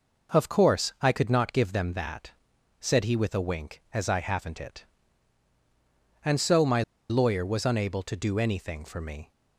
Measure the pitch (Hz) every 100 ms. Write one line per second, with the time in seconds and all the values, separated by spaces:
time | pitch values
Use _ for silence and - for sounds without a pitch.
0 | _ _ _ 160 - - 180 95 - _
1 | 135 - 110 123 113 - 107 101 90 90
2 | 73 - - _ _ _ _ _ - 135
3 | 110 117 107 101 90 85 73 - _ 117
4 | 98 92 95 95 117 - - - - _
5 | _ _ _ _ _ _ _ _ _ _
6 | _ _ 151 147 - 170 147 120 113 _
7 | - 117 123 95 92 110 127 117 101 95
8 | - 92 107 101 117 95 - 78 - 85
9 | 78 73 80 _ _